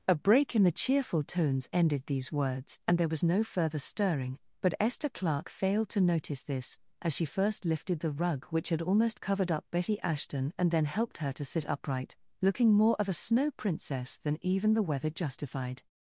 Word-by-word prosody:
A 185 - +6
break 235 - +4
in 210 - +6
the 180 - +6
cheerful 260 - +1
tones 140 -5 -1
ended 160 -6 +2
these 135 -2 -2
words 135 -3 -2
and 175 - +4
there 170 -2 +1
was 160 -2 0
no 175 +5 +3
further 160 -8 -2
stirring, 140 -7 0 0.2
but 185 -3 +2
Esther 245 +7 +1
Clark 160 - -3
failed 205 +2 -1
to 205 - +1
notice 165 -6 +1
this, 130 -3 -4 0.2
as 165 -3 +1
she 165 - +1
first 195 +6 -1
lifted 165 +1 -1
the 160 0 -2
rug 150 -2 -2
which 165 -2 -1
had 165 -1 0
almost 215 +6 +2
covered 195 -2 0
up 155 - -2
Betty 180 +5 0
Ashton 145 -2 -2
and 175 -2 +2
then 160 -2 +2
helped 220 +10 -2
her 140 -4 -3
to 145 - -6
sit 150 +1 -2
upright, 135 -2 -4 0.3
looking 215 +4 +4
more 215 +2 +5
of 205 -2 -1
a 180 - +3
Snow 260 +6 +3
Princess 145 - -2
than 150 +1 -3
even 195 +4 +2
the 220 -4 +1
weather 150 0 -1
justified. 135 -5 -4
170 Hz, 200 wpm, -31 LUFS, 145-195 Hz, 0.3 s, A